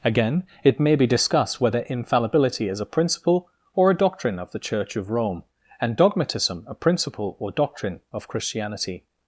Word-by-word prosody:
Again, 120 +9 +2 0.2
it 140 +1 +5
may 150 0 +5
be 135 -4 +4
discussed 120 -1 +2
whether 120 - +2
infallibility 120 0 +1
is 95 +1 -4
a 105 - -4
principle 170 - +1 0.3
or 185 0 +6
a 185 - +1
doctrine 190 - 0
of 90 - -11
the - - -7
Church 105 -1 -4
of 105 -3 -5
Rome, 110 -7 -2 0.4
and 115 -1 -2
dogmatism 170 - +2
a - - -11
principle 145 - -1
or - - -6
doctrine - - -3
of - - -9
Christianity. 105 -4 -5
120 Hz, 170 wpm, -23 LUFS, 105-165 Hz, 0.4 s, or